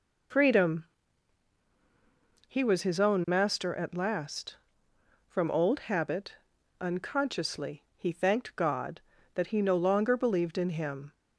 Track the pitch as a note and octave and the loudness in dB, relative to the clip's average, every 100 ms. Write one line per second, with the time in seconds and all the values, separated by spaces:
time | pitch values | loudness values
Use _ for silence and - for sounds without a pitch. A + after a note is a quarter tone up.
0 | _ _ _ C4+ C#4+ G#3+ F3 D#3+ - _ | _ _ _ 4 6 6 4 0 -8 _
1 | _ _ _ _ _ _ _ _ _ _ | _ _ _ _ _ _ _ _ _ _
2 | _ _ _ _ _ C4 B3 F3+ F#3+ E3+ | _ _ _ _ _ -2 2 2 0 2
3 | G#3 G3 E3+ F3+ G#3 - F3+ - F3 F3 | 2 2 2 2 0 -2 -4 -6 -6 -4
4 | G3 G3+ D3 - - - _ _ _ _ | -4 -4 -6 -12 -14 -20 _ _ _ _
5 | _ _ _ - E3 D3+ F3 D4 - F#3 | _ _ _ -2 0 2 2 0 -2 -2
6 | D#3 F3+ - - _ _ _ _ F3+ F3+ | 0 -4 -6 -20 _ _ _ _ -6 -4
7 | - C#4 C#4+ - D#3+ - C#3+ D3 _ _ | -2 -2 -2 -4 -6 -6 -10 -10 _ _
8 | F3+ D#3+ F#3 A3 - - D#3+ B2+ C3 - | -6 0 0 0 -4 -2 -2 0 -6 -12
9 | _ _ _ - F3+ G#3+ G3 F3+ F3+ G3+ | _ _ _ -6 -2 0 2 2 2 2
10 | G#3+ B3 B3 F#3 F3 F#3 F3+ D#3+ D3+ C#3 | 2 0 2 0 -2 -2 -4 -4 -6 -8
11 | C#3+ _ _ | -14 _ _